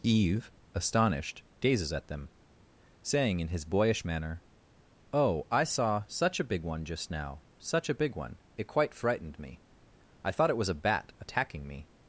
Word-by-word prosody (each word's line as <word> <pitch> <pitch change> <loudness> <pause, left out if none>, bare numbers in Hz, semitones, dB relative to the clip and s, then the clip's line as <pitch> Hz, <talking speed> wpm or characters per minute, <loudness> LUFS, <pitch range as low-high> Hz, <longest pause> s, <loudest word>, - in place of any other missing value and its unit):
Yves, 110 -2 +4 0.2
astonished, 110 -11 +2 0.2
gazes 125 - +3
at - - -4
them, 75 -2 -9 0.7
saying, 130 -11 +2
in 80 -1 -3
his 85 -3 -4
boyish 105 +6 +3
manner: 80 0 -4 0.7
"Oh, 145 -2 +3
I 150 - +6
saw 110 -9 +1
such 180 +9 +1
a - - +2
big 95 -9 -3
one 80 -1 -5
just 85 +2 -6
now, 75 -2 -7 0.2
such 165 0 0
a 150 - +2
big 150 -5 -1
one, - - -9 0.2
it - - -4
quite 150 0 +1
frightened 100 -11 -2
me; 70 -5 -14 0.6
I - - 0
thought - - +4
it - - +2
was 110 -4 +1
a - - +2
bat 75 - 0
attacking 70 -1 -3
me." 70 +2 -13
95 Hz, 175 wpm, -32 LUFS, 80-120 Hz, 0.7 s, I